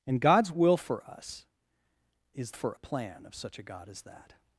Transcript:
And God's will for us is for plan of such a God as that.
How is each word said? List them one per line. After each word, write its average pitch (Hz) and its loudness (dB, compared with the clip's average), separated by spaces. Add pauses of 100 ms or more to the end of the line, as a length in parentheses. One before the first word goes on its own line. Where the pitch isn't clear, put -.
And 131 0
God's 175 6
will 170 4
for - -6
us - -18 (880)
is 123 -10
for - -6
plan 110 -10
of - -20
such - -14
a 107 -16
God 92 -14
as 95 -18
that. - -20 (240)